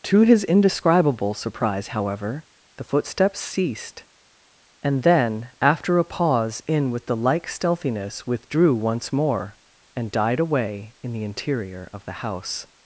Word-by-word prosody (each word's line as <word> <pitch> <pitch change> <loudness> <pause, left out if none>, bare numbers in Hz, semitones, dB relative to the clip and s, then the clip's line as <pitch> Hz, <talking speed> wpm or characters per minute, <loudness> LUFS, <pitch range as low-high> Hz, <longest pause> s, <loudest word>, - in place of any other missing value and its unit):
To 200 +2 +5
his 225 -2 +7
indescribable 170 - +3
surprise, 105 -2 -4
however, 105 +7 -5 0.3
the - - -8
footsteps 190 +7 0
ceased, 180 - -5 0.8
and 140 -2 0
then, 120 -9 +3
after 160 +5 +3
a - - +4
pause 125 -11 -1
in 150 -4 0
with 120 0 -5
the 125 - -1
like 130 +9 0
stealthiness, 135 - -3
withdrew 135 +7 +2
once 115 +1 -3
more, 135 -8 -1 0.4
and 115 -4 -5
died 115 +4 0
away 115 -9 -2
in 125 - -7
the 110 -2 -6
interior 105 -4 -6
of 100 -1 -14
the - - -10
house. - - -6
125 Hz, 140 wpm, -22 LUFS, 110-165 Hz, 0.8 s, his